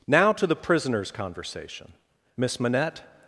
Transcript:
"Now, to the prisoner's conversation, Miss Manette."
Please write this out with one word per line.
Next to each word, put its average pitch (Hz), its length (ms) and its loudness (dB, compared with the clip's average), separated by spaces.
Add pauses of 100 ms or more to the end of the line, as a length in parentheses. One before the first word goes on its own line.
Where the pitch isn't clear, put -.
"Now, 185 260 6
to 202 140 0
the 160 80 2
prisoner's 131 560 0
conversation, - 800 -10 (440)
Miss 123 240 -2
Manette." 127 420 -2 (240)